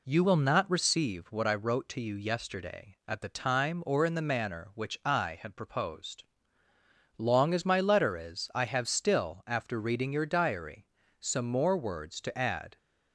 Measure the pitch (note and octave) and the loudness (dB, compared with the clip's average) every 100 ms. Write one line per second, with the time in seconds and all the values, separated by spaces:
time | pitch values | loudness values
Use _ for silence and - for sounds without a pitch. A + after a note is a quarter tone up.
0 | - D#3 F#3 F3 C3+ E3 F#3+ F3 - E3+ | 2 2 6 6 6 4 4 0 2 2
1 | C#3 F2+ - G#2+ A2 G#2+ A2+ B2 - - | 0 -4 -6 -2 0 0 0 -2 -2 -8
2 | A2 G2+ G2+ - - G2 F2 - - _ | -6 -4 -4 -4 -4 -8 -8 -12 -16 _
3 | - A2 - - C3 B2+ C#3+ F3 - C#3 | -8 -8 -6 -6 0 0 0 -2 -2 2
4 | E3 E3 D3+ B2+ G#2+ E2 G2 A2 G#2+ - | 2 0 0 0 -2 -6 -10 -8 -6 -4
5 | D3 C3+ F2 D#2+ G#2+ - - B2+ F#2+ D#2 | 0 0 0 -6 -12 -10 -8 -4 -6 -8
6 | - - _ _ _ _ _ _ _ _ | -14 -16 _ _ _ _ _ _ _ _
7 | _ - A2+ B2 D3+ F3 F#3 F#3 F#3+ G#3 | _ -4 4 4 6 2 2 2 4 4
8 | C3+ F2 E2 E2+ - B2 A#2 B2+ A#2+ - | 4 0 -8 -10 -6 -4 0 0 0 0
9 | - F3 E2+ F#2+ - A#2+ - A#2 G#2+ A#2+ | 2 2 0 -8 -4 -4 -2 -2 0 0
10 | C3 D3 D#3 F3 E3 F#2 D#2 - _ _ | 0 -2 0 0 0 -2 -6 -14 _ _
11 | _ _ - C3+ A#2+ B2 E3 F#3+ A2+ E2+ | _ _ -4 -2 0 2 2 2 -2 -4
12 | D#2 - - B2 B2 E2+ - - _ _ | -8 -8 -8 -2 -2 -2 -8 -18 _ _
13 | _ | _